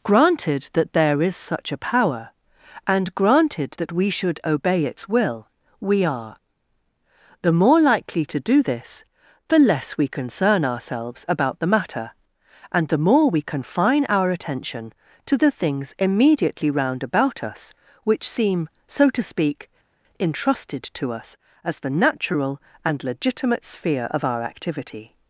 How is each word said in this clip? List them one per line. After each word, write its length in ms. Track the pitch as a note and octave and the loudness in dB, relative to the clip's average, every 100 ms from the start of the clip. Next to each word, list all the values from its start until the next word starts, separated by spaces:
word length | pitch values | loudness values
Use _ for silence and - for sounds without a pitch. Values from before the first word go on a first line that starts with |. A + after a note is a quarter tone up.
Granted 680 | - G#3 D#4+ D#4+ - C#3+ - | 4 4 6 2 -2 -4 -2
that 200 | E3+ D#3 | -2 0
there 280 | E3+ D3+ D3 | 2 2 2
is 140 | F3 | 0
such 360 | E3+ - E3+ - | -2 -4 -6 -6
a 60 | C#3+ | -8
power, 540 | - B3 G3+ A#2+ A2+ _ _ _ - - - | -2 0 0 -2 -12 _ _ _ -20 -8 -2
and 260 | F#3+ F#3 | 0 -2
granted 640 | - G3 C#4+ D#4 - C#3 - | 0 4 4 2 -2 -6 -6
that 120 | E3 | -4
we 180 | E3+ G3+ | -2 -2
should 300 | - F3+ D#3 | 0 -4 -4
obey 400 | D#3+ D3+ F#3 F3+ | -2 0 0 0
its 240 | C#3 - - | -2 -4 -2
will, 400 | A#3 F#3 A2+ - _ _ _ | 0 0 -4 -12 _ _ _
we 240 | G3 G3+ | 0 0
are 320 | F3 B2+ A2 - _ _ _ _ _ _ _ _ _ _ | 0 -2 -8 -18 _ _ _ _ _ _ _ _ _ _
the 120 | F3 | 0
more 280 | E3 G3+ E4 | 4 6 6
likely 440 | D4+ A3 - F3 | 6 2 -2 -4
to 140 | D3+ D3+ | -2 -4
do 220 | E3 C#4 | 2 2
this 420 | B3 A#2+ - - - _ _ _ _ | 2 -4 -6 -10 -12 _ _ _ _
the 120 | D#4+ | 6
less 380 | B3+ C#3+ - - | 6 4 -2 -2
we 120 | C#3 | -2
concern 560 | - B2 - F#3+ G3+ | -2 -4 0 2 4
ourselves 600 | C#3 A#2+ - A#2+ A#2 A#2+ - | 2 -2 -6 -6 -6 -8 -4
about 320 | F3 C3+ - | -2 -2 -2
the 100 | E3+ | 0
matter 400 | G#3+ - B2 A2+ _ _ _ _ - - | 0 -2 -8 -10 _ _ _ _ -20 -4
and 160 | F3 D#3 | -2 0
the 100 | D3+ | 0
more 320 | E3 C#4 D4 | 4 4 4
we 100 | E3 | 0
confine 640 | - C#3+ B2+ - G3+ C#4+ C#4+ | -2 -8 -6 0 2 2 0
our 220 | G3+ F#3 | 0 0
attention 640 | F3 - C3 - A#2+ A2+ _ _ _ | -2 -4 -6 -6 -10 -12 _ _ _
to 120 | - C4+ | -2 2
the 140 | D4+ | 2
things 440 | - E3 C#3 C#3 - | 2 -2 -2 -6 -2
immediately 680 | F#3+ G3 C#4+ D4+ D#3+ - D3 | 0 4 4 4 0 0 -2
round 320 | C#3+ C3 C3 | 0 -2 -4
about 440 | B2 G3 C4+ - | -2 0 0 -2
us 280 | A2 - - _ _ _ | -10 -8 -14 _ _ _
which 240 | - A3 - | -2 -2 -2
seem, 420 | - G#3 F3+ D#3+ _ _ | 0 0 0 -4 _ _
so 200 | - C#4 | 2 2
to 140 | - | 4
speak, 460 | - - D3+ - - _ _ _ _ _ | -2 0 -2 -2 -16 _ _ _ _ _
entrusted 680 | E3+ D3+ C4+ C4 - C#3 | -4 0 -2 -2 -4 -8
to 300 | - - C3 | -10 -6 -6
us 240 | A2+ - - _ _ | -6 -8 -12 _ _
as 180 | - - | -8 -6
the 100 | C#3 | -4
natural 680 | D3 B3 - - D#3 C3+ C#3 _ _ | 0 0 0 -4 -2 -2 -6 _ _
and 200 | E3 C#3+ | -4 -4
legitimate 600 | C3 B2 C4 - B3+ A#3 | -6 -2 -4 -2 -2 -2
sphere 420 | - - F3 C#3 A#2 | -4 -4 -2 -2 -2
of 140 | D3+ | -2
our 180 | C3+ A#2+ | -2 -2
activity. 720 | A#2 - - D3+ - A2 A2 _ | -6 -6 -8 -6 -10 -14 -16 _